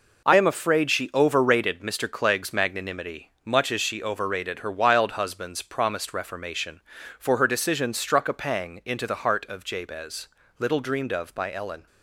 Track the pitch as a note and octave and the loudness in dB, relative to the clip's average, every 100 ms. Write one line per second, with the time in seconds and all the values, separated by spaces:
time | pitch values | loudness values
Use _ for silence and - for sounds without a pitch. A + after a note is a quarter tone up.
0 | _ _ C#3 F#3+ F#3+ - E3 D#3+ D3 - | _ _ 6 6 6 2 2 2 4 0
1 | B2+ C3 D3+ C#3 B2+ A#2+ G2+ F2 G#2 - | 0 4 6 6 4 4 0 -4 -6 -4
2 | A2+ - A2+ G2 F#2+ G#2+ F#2+ F#2+ F#2+ F#2 | -6 0 0 0 -2 -2 -2 -4 -8 -8
3 | F2 D#2+ - _ - B2+ C3+ A2+ - A2+ | -10 -12 -16 _ 0 0 2 -2 -2 -4
4 | G#2+ G2+ G2 F#2+ F2+ F2 G#2+ F#2+ A#2 A#2+ | -6 -4 -2 -2 -4 -6 -8 2 4 6
5 | A2 - F#2+ F#2 F2+ F2 - - A2+ G#2 | 4 0 -6 -6 -10 -10 -8 0 0 0
6 | - F#2+ F2+ F2+ F2 E2 F2 D#2 _ - | -6 -6 -8 -10 -6 -6 -8 -10 _ -18
7 | - - - A#2+ B2+ B2 - D3 B2 A#2 | -18 -4 2 4 4 2 0 0 -2 -2
8 | - C#3 - - D3 A2 F2 E2+ - B2 | 2 2 2 -6 -4 -4 -4 -10 -8 -6
9 | A2+ G#2 A#2+ G#2 - G2 - G2 E2+ D#2+ | -4 -2 0 0 -2 -12 -8 -8 -8 -10
10 | D#2+ - - _ _ _ A#2+ D3+ B2+ C3+ | -10 -12 -14 _ _ _ 0 0 0 -2
11 | C3 F2+ E2+ - F#2+ G2 G2+ D#2+ _ _ | 0 -4 -4 -6 -6 -4 -6 -10 _ _